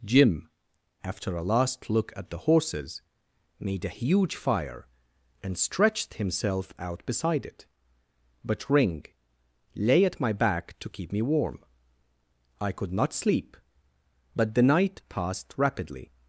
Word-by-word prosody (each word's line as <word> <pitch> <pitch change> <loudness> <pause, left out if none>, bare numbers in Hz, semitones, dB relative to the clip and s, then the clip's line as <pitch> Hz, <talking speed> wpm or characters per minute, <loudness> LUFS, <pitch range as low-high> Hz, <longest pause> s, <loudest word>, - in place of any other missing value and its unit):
"Jim," 115 - +5 0.5
after 95 - -5
a 85 - -4
last 125 +7 +1
look 110 0 +1
at 95 -2 -11
the 85 - -8
horses, 155 - +1 0.6
made 95 0 -4
a - - -2
huge 180 +9 +1
fire, 80 - -2 0.6
and 95 -2 -5
stretched 215 - +2
himself 95 -1 -2
out 85 0 -8
beside 150 +5 0
it, - - -15 0.8
but - - -4
"Ring" 125 - +3 0.7
lay 125 - +5
at 185 - -2
my 115 -4 +1
back 100 -5 -1
to - - -9
keep 90 0 -10
me 105 +2 0
warm. 150 +5 0 1.0
I - - -1
could - - -6
not - - 0
sleep, - - 0 0.8
but 110 -1 0
the 120 - +5
night 175 +9 +4
passed 95 0 -5
rapidly. 95 - -2
110 Hz, 135 wpm, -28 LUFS, 90-140 Hz, 1.0 s, Jim